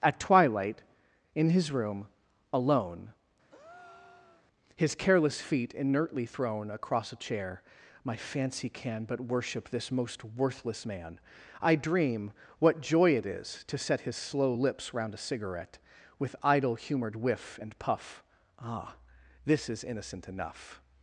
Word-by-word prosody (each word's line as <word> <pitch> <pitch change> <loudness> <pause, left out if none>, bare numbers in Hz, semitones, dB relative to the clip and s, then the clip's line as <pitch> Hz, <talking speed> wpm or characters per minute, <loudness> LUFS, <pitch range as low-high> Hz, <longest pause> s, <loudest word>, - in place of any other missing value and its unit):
At 150 - +5
twilight, 115 - +6 0.5
in 160 +1 +5
his 175 -4 +4
room, 105 -6 -2 0.4
alone, 120 - +1 1.6
His 155 -4 +2
careless 180 -7 +4
feet 130 -6 -1
inertly 140 -1 +1
thrown 110 -4 -4
Across 105 - -3
a - - -11
chair, 95 -2 -6 0.4
my - - -3
fancy 130 -2 -4
can 110 -1 -6
But 120 +2 -4
worship 125 -1 -3
this 120 -2 -4
most 125 -2 -3
worthless 120 0 -3
man! 85 -6 -9 0.4
I 165 -1 +7
dream 135 - 0 0.3
what 160 0 +6
joy 160 +3 +6
it 110 - -2
is 100 - -7
to - - -3
set - - +1
His - - -6
slow 135 -3 +1
lips 130 +1 -1
round 110 -3 -3
a - - -12
cigarette, 100 - -6 0.4
With 140 -3 -3
idle 140 -4 +5
humored 115 -2 -3
whiff 120 +3 -2
and 110 0 -12
puff - - -4 0.3
Ah! - - -9 0.5
this 155 -1 +3
is 115 0 -5
innocent 100 -6 -8
enough! 95 -7 -10
125 Hz, 135 wpm, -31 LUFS, 110-145 Hz, 1.6 s, I